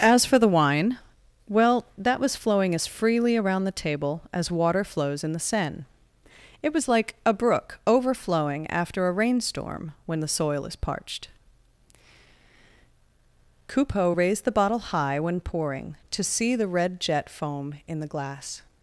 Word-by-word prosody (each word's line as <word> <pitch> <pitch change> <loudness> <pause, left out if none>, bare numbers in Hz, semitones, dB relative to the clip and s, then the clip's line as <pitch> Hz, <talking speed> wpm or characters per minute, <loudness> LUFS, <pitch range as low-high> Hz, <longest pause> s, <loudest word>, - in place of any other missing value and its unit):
As 235 +2 +8
for 260 - +6
the 230 - +7
wine, 160 - +4 0.5
well, 230 +3 +4
that 245 +6 +1
was 275 -1 +1
flowing 195 -5 +1
as 165 - 0
freely 235 +1 +2
around 190 -3 +1
the 195 - -1
table 150 -3 -4
as 175 -1 -2
water 170 +3 +2
flows 145 -6 -4
in 155 0 -3
the 165 - -5
Seine. 165 -5 -2 0.8
It 300 +1 0
was 315 -5 0
like 230 -2 +2
a 225 - +5
brook 235 +2 0
overflowing 180 - +1
after 175 +2 -1
a - - +2
rainstorm 220 -5 -1 0.2
when 165 -1 -3
the 155 - -3
soil 145 -1 0
is - - -9
parched. - - -7 2.4
Coupeau 200 -10 +1
raised 180 +4 +1
the 255 - +1
bottle 210 +3 +3
high 140 -8 -1
when 175 +3 -2
pouring 155 -3 -6
to 205 - -2
see 230 +7 +2
the 220 -4 0
red 180 0 -1
jet 150 -5 0
foam 145 -1 -7
in 160 -1 -7
the 155 - -7
glass. 140 -2 -8
180 Hz, 155 wpm, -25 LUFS, 155-225 Hz, 2.4 s, As